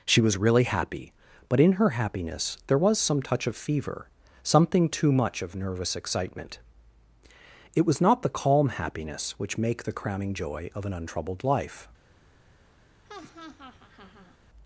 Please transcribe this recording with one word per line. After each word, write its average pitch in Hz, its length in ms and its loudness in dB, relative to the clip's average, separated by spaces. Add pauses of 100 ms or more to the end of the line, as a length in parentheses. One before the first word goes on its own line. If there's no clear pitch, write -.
She - 160 4
was 107 160 2
really 117 260 6
happy, 76 500 -4 (360)
but 123 100 2
in 175 140 8
her 196 180 4
happiness 95 640 -4 (100)
there 135 100 4
was 202 220 2
some 147 220 0
touch - 260 -2
of 113 80 -4
fever, - 540 -6 (340)
something 170 460 6
too - 220 2
much 127 300 2
of 92 140 -8
nervous 92 400 -4
excitement. - 640 -6 (1160)
It 160 100 2
was 151 160 0
not 214 200 4
the 147 80 -4
calm 143 400 2
happiness 78 680 -8
which - 200 -6
make 113 260 -2
the 107 100 -6
crowning 98 400 -6
joy 80 420 -8
of 98 100 -8
an 101 80 -6
untroubled 87 500 -8
life. 131 440 -2 (2750)